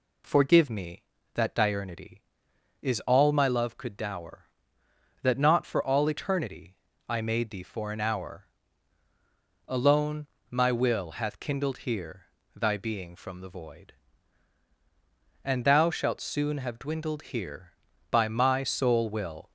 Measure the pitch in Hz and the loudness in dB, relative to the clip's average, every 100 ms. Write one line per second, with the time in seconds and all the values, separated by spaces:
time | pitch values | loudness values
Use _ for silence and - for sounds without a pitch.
0 | _ _ - 143 139 170 143 107 87 87 | _ _ 0 2 8 6 6 -4 -6 -12
1 | _ _ _ - 113 - 107 101 98 85 | _ _ _ -2 -2 2 2 0 -4 -10
2 | 90 98 _ _ _ _ _ _ 143 117 | -14 -18 _ _ _ _ _ _ -2 -2
3 | - 127 147 147 135 123 117 - 120 101 | 4 4 6 4 2 0 -2 -4 -10 -6
4 | 107 95 82 - _ _ _ _ _ _ | -6 -6 -10 -16 _ _ _ _ _ _
5 | _ _ 127 127 147 170 - 147 - 139 | _ _ 0 4 4 4 2 -2 2 2
6 | 147 151 - 185 123 80 85 _ _ _ | 2 -2 -2 -2 -2 -8 -16 _ _ _
7 | - 117 110 113 113 98 - - 107 107 | -6 -4 0 -2 -2 -6 -8 -6 -6 -2
8 | 110 104 78 82 _ _ _ _ _ _ | -2 -2 -6 -12 _ _ _ _ _ _
9 | _ _ _ _ _ _ - 127 135 147 | _ _ _ _ _ _ -6 2 4 4
10 | 151 151 147 _ _ 123 127 120 123 110 | 2 -4 -10 _ _ 0 2 2 2 0
11 | 85 - 110 - - 143 139 127 - 110 | -4 -4 -6 -4 -6 -2 -2 -4 -4 -4
12 | 80 95 _ _ _ - 107 104 110 104 | -4 -12 _ _ _ -4 -2 -2 -4 -6
13 | 87 87 - 90 92 92 80 78 82 _ | -8 -10 -12 -10 -10 -10 -10 -14 -20 _
14 | _ _ _ _ _ _ _ _ _ _ | _ _ _ _ _ _ _ _ _ _
15 | _ _ _ _ 139 127 123 143 165 165 | _ _ _ _ -4 0 4 4 4 0
16 | 131 - - - 147 143 131 113 139 160 | -2 -4 -4 -2 -2 -2 -6 -8 -6 -4
17 | 156 151 - 117 82 71 90 _ _ _ | -4 -6 -6 -6 -6 -10 -14 _ _ _
18 | _ 120 110 113 131 131 135 - 127 117 | _ 2 2 2 2 2 -2 0 2 4
19 | 113 107 90 80 - | 2 -2 -4 -8 -14